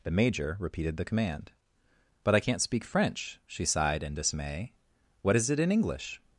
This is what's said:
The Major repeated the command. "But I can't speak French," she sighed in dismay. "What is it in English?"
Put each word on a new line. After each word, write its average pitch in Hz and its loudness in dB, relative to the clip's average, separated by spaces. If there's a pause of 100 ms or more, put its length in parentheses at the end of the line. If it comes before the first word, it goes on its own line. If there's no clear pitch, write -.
The 82 -4
Major 85 2
repeated 80 -2
the 87 -2
command. 104 -2 (720)
"But 104 4
I 104 6
can't 117 -2
speak - -2
French," - -2
she - -4
sighed 76 0
in 73 -6
dismay. 76 -4 (480)
"What 107 4
is 117 2
it 143 2
in 170 2
English?" - 0 (180)